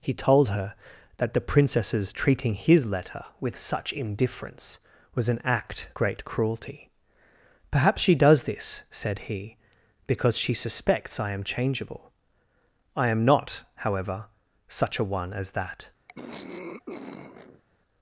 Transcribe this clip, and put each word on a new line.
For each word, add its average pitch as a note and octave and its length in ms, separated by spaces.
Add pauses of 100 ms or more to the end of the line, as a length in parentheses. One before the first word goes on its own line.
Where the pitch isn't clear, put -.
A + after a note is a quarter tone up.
He C3 120
told C3+ 360
her G2+ 260 (420)
that A#2+ 160
the A#2+ 80
Princess's A#2 680
treating B2+ 440
his D3 320
letter F#2+ 380 (140)
with B2 160
such - 380
indifference - 840 (360)
was A#2 140
an A#2 160
act - 500
great - 300
cruelty. - 680 (800)
"Perhaps D3 320
she F3+ 120
does C#3+ 300
this," - 460
said G2+ 300
he, G#2 360 (500)
"because A#2+ 320
she - 140
suspects - 680
I G#2 140
am G2 120
changeable. - 680 (840)
I B2+ 120
am A2+ 160
not, - 400 (120)
however, G2 500 (420)
such - 320
a A2+ 40
one F#2+ 280
as G2+ 200
that. - 360 (2250)